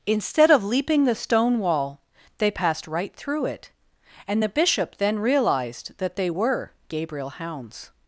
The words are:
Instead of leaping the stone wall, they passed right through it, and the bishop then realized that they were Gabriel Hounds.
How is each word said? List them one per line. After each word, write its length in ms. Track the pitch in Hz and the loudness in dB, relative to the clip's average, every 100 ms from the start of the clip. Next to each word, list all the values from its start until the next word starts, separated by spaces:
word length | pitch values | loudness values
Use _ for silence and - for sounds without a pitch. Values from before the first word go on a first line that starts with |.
Instead 440 | - 214 - - 320 | 0 -2 0 4 6
of 140 | 277 | 6
leaping 420 | 202 247 285 302 | 4 -2 2 2
the 100 | 269 | 2
stone 440 | 226 - 226 240 240 | 0 2 2 4 2
wall, 400 | 190 156 139 143 _ _ - _ | 2 0 -2 -8 _ _ -20 _
they 120 | 208 | -2
passed 360 | 208 175 156 - | 0 -2 -2 -4
right 280 | 160 202 | -4 -4
through 300 | - - 302 | -8 -6 -4
it, 260 | 196 113 - _ _ _ _ - - | -4 -6 -14 _ _ _ _ -16 -4
and 160 | 214 | 0
the 60 | 214 | 0
bishop 480 | 277 349 - - - | 0 0 0 -4 -2
then 220 | 202 214 | -2 0
realized 720 | 220 277 214 139 123 123 - - | 0 2 2 0 -2 -10 -16 -6
that 180 | 185 - | -6 -2
they 140 | 185 | -2
were 440 | 170 233 208 101 _ _ | 0 -2 -2 -6 _ _
Gabriel 420 | 156 160 147 135 | -6 -6 -6 -8
Hounds. 600 | - 170 151 117 - - _ | -8 -10 -8 -12 -16 -20 _